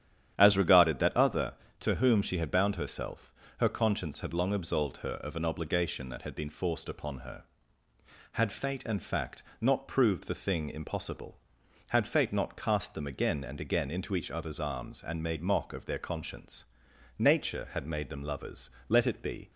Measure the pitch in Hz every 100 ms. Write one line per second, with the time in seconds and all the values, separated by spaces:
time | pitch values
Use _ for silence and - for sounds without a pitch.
0 | _ _ _ - 104 95 87 90 82 76
1 | 87 - 135 82 62 - - _ - 85
2 | 127 110 - 87 80 92 104 87 71 -
3 | 55 - - _ - - 117 - 110 101
4 | 80 - 78 85 92 101 82 82 73 -
5 | 69 57 73 78 82 80 80 87 85 -
6 | 65 60 76 71 73 - 90 78 - -
7 | 73 65 62 50 - _ _ _ _ _
8 | _ - - - 110 - 139 139 - 104
9 | - 85 64 - - - 120 131 - -
10 | 117 87 - 90 - 85 76 73 78 101
11 | - 76 - - _ _ _ _ - 117
12 | 107 156 127 104 - - - 104 - -
13 | 71 67 117 76 64 69 73 87 69 87
14 | - 95 - 80 80 76 76 65 57 57
15 | - 82 82 80 87 92 - 69 - 71
16 | - 82 82 58 - - - _ _ -
17 | - - 123 160 - 67 55 85 73 78
18 | 73 71 71 71 - - - - - 117
19 | 120 - 76 57 -